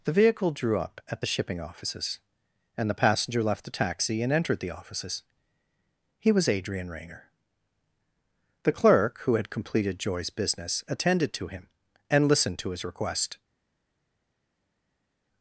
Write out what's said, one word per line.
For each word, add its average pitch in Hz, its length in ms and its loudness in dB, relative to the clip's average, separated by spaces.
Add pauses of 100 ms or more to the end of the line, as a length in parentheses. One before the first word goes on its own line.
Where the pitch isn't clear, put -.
The - 100 -2
vehicle 214 360 4
drew 113 300 0
up 80 200 -6 (100)
at - 120 -6
the - 80 -6
shipping - 320 -4
offices, - 640 -10 (560)
and 110 120 -2
the 104 140 0
passenger 117 400 2
left 107 220 -2
the - 60 -10
taxi 110 520 -2
and 123 80 -2
entered 147 300 0
the 90 100 -6
offices. - 520 -10 (960)
He 220 120 4
was 196 160 4
Adrian 95 420 -2
Rayner. 82 420 -14 (1300)
The 151 100 4
clerk 120 480 6
who 120 140 2
had 107 160 -2
completed 101 480 -2
Joy's 90 300 -4
business - 580 -6
attended 175 460 0
to 90 160 -8
him 90 180 -12 (420)
and 147 200 6
listened 107 300 2
to 95 120 -6
his 90 140 -6
request. - 540 -6 (2000)